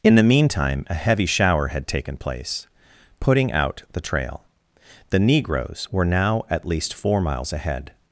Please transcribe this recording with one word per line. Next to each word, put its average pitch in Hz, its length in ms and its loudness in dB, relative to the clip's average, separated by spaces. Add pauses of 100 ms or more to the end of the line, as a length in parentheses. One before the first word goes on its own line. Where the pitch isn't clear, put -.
In 110 120 8
the 110 80 8
meantime 110 680 2
a - 40 -2
heavy 98 320 0
shower 82 420 2
had 71 180 -6
taken 73 300 -6
place, - 520 -10 (520)
putting 131 320 2
out 73 400 -2
the - 80 -6
trail. 65 460 -6 (640)
The 95 100 2
Negroes 101 720 0
were 92 160 0
now 95 460 0
at 85 160 -4
least 82 260 -4
four 104 260 -2
miles 69 320 -4
ahead. 71 420 -6 (180)